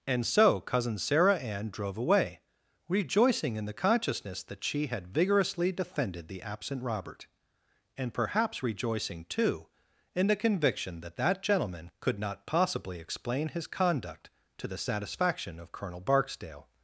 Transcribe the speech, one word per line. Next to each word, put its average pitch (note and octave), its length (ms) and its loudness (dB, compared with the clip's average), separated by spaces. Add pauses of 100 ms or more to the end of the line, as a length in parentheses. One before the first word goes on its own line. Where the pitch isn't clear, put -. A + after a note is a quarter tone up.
And B2 180 0
so F3+ 340 6
Cousin A#2 380 0
Sarah E3+ 400 4
Ann G#2+ 320 -4
drove G2 280 -4
away, B2+ 420 2 (500)
rejoicing F#3 640 2
in G#2+ 100 -2
the G#2+ 80 -6
consciousness F#3 680 0
that - 200 -10
she D3 240 -2
had F#2+ 260 -6
vigorously F#3 580 2
defended A2 560 -4
the F#2+ 140 -8
absent A2 400 -6
Robert; A2+ 460 -4 (680)
and B2+ 180 -4
perhaps G#3 500 0
rejoicing A2 640 -2
too C3+ 420 0 (460)
in F#3+ 140 2
the G#3 80 4
conviction D3 680 0
that E2+ 140 -10
that F3 260 0
gentleman F#2 580 -2
could A2 180 0
not G2+ 280 -6
possibly A#2+ 520 0
explain B2 520 -4
his E3+ 160 -6
conduct C3 640 -2 (260)
to - 100 -8
the F#2 120 -6
satisfaction G#2 840 -4
of E2+ 120 -14
Colonel F2+ 280 -8
Barksdale. F#2 680 -2 (140)